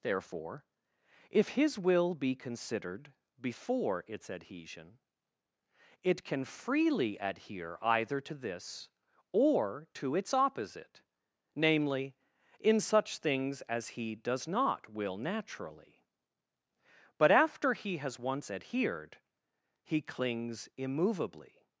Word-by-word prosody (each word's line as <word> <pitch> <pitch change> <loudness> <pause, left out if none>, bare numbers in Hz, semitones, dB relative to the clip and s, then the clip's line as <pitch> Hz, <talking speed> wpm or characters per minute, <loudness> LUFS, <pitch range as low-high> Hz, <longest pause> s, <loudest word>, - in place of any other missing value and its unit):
Therefore, - - -5 0.6
if 215 - +4
his 280 -2 +2
will 180 -1 +4
be 135 -5 -1
considered 120 0 -7 0.3
before 125 - -2
its - - -11
adhesion, 85 +4 -13 1.0
it 180 0 +2
can 140 -4 -3
freely 270 - +1
adhere 95 -3 -7
either 115 +4 +2
to 160 - -10
this 145 -4 -9 0.4
or 220 - +3
to 135 +1 -3
its 195 +5 -1
opposite 270 +1 0 0.5
(namely, 145 -4 +3 0.4
in 220 0 +6
such 215 0 +3
things 135 -2 -1
as 115 0 -4
he 115 -2 -6
does 125 +6 -3
not 245 +11 +1
will 105 -3 -5
naturally); 195 - -7 1.1
but - - +8
after 300 -4 +6
he 200 -6 -4
has 135 -5 -6
once 130 +3 -4
adhered, 250 +1 -3 0.6
he 155 -3 0
clings 115 -4 -4
immovably. 135 - -2
140 Hz, 105 wpm, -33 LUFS, 115-195 Hz, 1.1 s, but